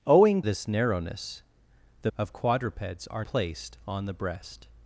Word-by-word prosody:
Owing 195 +6 +9
this 105 - -2
narrowness 105 -6 -1 0.6
the 110 - +1
of 105 - -3
quadrupeds 110 -7 -2
are 110 -1 -5
placed 80 - -4
on 100 -1 -5
the 100 - -5
breast. - - -8
105 Hz, 135 wpm, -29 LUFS, 90-120 Hz, 0.6 s, Owing